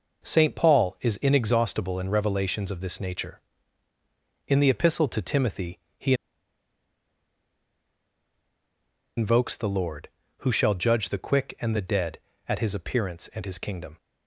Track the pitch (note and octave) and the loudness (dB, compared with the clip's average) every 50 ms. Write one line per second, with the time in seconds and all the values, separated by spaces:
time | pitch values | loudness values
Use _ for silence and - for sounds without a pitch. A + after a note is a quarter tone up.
0 | _ _ _ _ _ - - D#3+ D#3 D3+ - - - E3 D3 B2+ G2 F#2 - _ | _ _ _ _ _ 0 2 2 2 2 0 2 4 6 6 6 4 0 -2 _
1 | - A#2+ G#2 - - C#3 C#3 C#3 A2+ G#2 A#2 A#2 A#2 - - - F#2+ F#2 F2+ F#2 | 0 0 0 2 2 2 2 2 2 2 2 2 2 2 0 -2 -4 -2 -4 -2
2 | F#2 F#2+ G2+ G#2+ G2+ G#2+ G2 G2 G2 F#2+ - A2 G2+ F#2+ G2 F2 F#2 F2+ - - | -2 0 0 2 2 2 0 0 -2 -2 -2 -4 -4 -4 -4 -6 -4 -4 -4 -2
3 | G2 F#2 F2+ - - F2 - _ _ _ _ _ _ _ _ _ _ _ _ _ | -4 -6 -6 -6 -8 -10 -14 _ _ _ _ _ _ _ _ _ _ _ _ _
4 | _ _ _ _ _ _ _ _ _ - C#3+ C#3 C#3+ C3+ A#2+ - - E3 - - | _ _ _ _ _ _ _ _ _ 0 2 4 4 4 2 4 2 2 4 4
5 | D#3 C3 - A2+ F#2+ - - C#3 C3 A2 - - F2+ E2+ F2+ _ _ _ _ _ | 0 0 0 -4 -2 0 0 0 0 0 -2 -4 -8 -8 -8 _ _ _ _ _
6 | - C3+ B2+ - _ _ _ _ _ _ _ _ _ _ _ _ _ _ _ _ | 0 0 0 0 _ _ _ _ _ _ _ _ _ _ _ _ _ _ _ _
7 | _ _ _ _ _ _ _ _ _ _ _ _ _ _ _ _ _ _ _ _ | _ _ _ _ _ _ _ _ _ _ _ _ _ _ _ _ _ _ _ _
8 | _ _ _ _ _ _ _ _ _ _ _ _ _ _ _ _ _ _ _ _ | _ _ _ _ _ _ _ _ _ _ _ _ _ _ _ _ _ _ _ _
9 | _ _ _ A#2 A2 G2+ A#2 B2 B2 - - - - G2+ G2 G2 F2+ E2 D2+ D2 | _ _ _ -4 2 4 4 2 4 0 -2 -2 -2 -2 0 -2 -2 -2 -6 -10
10 | - - _ _ _ _ _ _ - C3 A2+ - - A2 G2+ F2+ - A#2 A#2 A#2 | -14 -18 _ _ _ _ _ _ -2 -2 0 2 2 0 0 0 2 0 0 0
11 | - - - G2 - - C#3 C#3 - - - _ - A2+ A2 G#2+ F#2+ - G#2 F#2+ | 0 -4 -6 -8 -2 0 0 0 0 -4 -12 _ -4 -2 -2 -2 -2 -2 -2 -2
12 | F2 E2 - - _ _ _ _ _ - G#2+ F#2+ A#2 G#2+ G2+ G2 _ - - B2 | -2 -4 -8 -12 _ _ _ _ _ -6 -2 -2 0 -2 -2 -4 _ -2 -2 -2
13 | G#2 F#2 E2+ - - - - G#2+ G2 G2+ F2+ - - - G2 F2 E2 D2 D#2 _ | -2 -2 -4 -6 -8 -8 -6 -8 -6 -4 -6 -4 -4 -6 -6 -6 -8 -12 -14 _
14 | _ _ _ _ _ | _ _ _ _ _